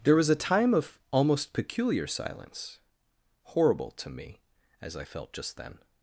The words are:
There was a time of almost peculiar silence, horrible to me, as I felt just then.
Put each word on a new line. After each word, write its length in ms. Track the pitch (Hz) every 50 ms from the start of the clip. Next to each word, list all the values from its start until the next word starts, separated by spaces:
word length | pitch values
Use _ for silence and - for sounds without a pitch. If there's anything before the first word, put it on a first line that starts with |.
| -
There 120 | 139 151
was 140 | 160 160 151
a 60 | 156
time 380 | 151 - - 185 208 233 247 233
of 260 | 165 143 - - _ _ _
almost 420 | - 131 139 151 147 139 - - -
peculiar 540 | - - - - - 240 247 165 95 73
silence, 720 | - - - - - - - - - - - - - - _ _ _ _ _ _ _ _ _ _ _ _ _ _
horrible 480 | - - 170 165 143 - - - -
to 180 | _ - - 73
me, 320 | 65 64 - - - _ _ _ _ _ _ _ _ _
as 160 | - 80 80
I 60 | 78
felt 320 | 71 - - 80 - _ -
just 240 | - - - -
then. 220 | - - - - - _ _ _ _